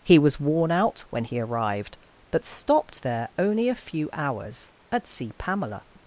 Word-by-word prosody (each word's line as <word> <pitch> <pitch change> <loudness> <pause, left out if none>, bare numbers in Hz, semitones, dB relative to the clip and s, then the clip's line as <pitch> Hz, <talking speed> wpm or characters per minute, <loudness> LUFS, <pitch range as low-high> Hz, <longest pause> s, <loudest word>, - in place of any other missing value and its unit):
He 175 - +10
was 150 0 +4
worn 160 +3 +2
out 195 +7 +2
when 120 -1 -3
he 120 +1 -4
arrived, 110 -3 -3 0.3
but - - 0
stopped 295 +2 +3
there 120 -3 -2
only 210 +6 +2
a 255 - +2
few 155 -10 -5
hours 130 -8 -3 0.2
at 240 -1 0
see 120 -4 -2
Pamela. 180 - -4
150 Hz, 170 wpm, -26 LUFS, 115-185 Hz, 0.3 s, He